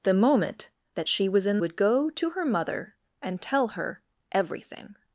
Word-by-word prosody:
The 190 - +4
moment 245 +9 +3 0.2
that - - -2
she 195 -1 +3
was 200 0 +3
in 205 +1 +2
would 170 -4 -1
go 245 +9 +3
to 330 +2 -1
her 360 +1 -4
mother 215 - -2 0.3
and 185 0 -6
tell 270 -3 +2
her - - -7 0.3
everything. 205 - -4
210 Hz, 175 wpm, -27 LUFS, 195-275 Hz, 0.3 s, The